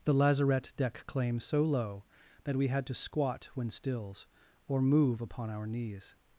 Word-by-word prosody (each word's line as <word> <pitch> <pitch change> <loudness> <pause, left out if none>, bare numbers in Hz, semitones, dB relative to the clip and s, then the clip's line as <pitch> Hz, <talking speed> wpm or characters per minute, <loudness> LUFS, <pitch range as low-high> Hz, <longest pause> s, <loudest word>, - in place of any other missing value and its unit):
The 150 - +5
lazarette 140 -2 +4
deck 130 -5 -2
claim 120 -3 -1
so 150 +5 +2
low 115 -10 -1 0.4
that 140 - -2
we 135 +1 +3
had 135 +1 -1
to 130 - -4
squat 135 0 -1
when 120 -3 -3
stills 110 -5 -3 0.4
or 135 -1 +1
move 135 -3 +5
upon 115 0 -7
our 105 0 -6
knees. 110 -3 -7
130 Hz, 170 wpm, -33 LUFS, 115-140 Hz, 0.4 s, The